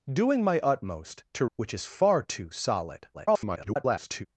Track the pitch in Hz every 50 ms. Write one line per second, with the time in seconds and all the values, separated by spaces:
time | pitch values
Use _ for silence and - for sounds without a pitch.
0 | _ - 135 170 226 262 285 254 214 190 175 156 - 139 139 - - 95 85 78
1 | 80 - - - - _ - - 135 117 _ - 110 - - 98 - - - -
2 | 185 202 196 151 110 - - - 92 82 - - - 131 110 92 85 82 69 -
3 | - _ _ - - - 220 - - 98 90 - - 95 113 139 131 131 110 82
4 | - - - - - _ _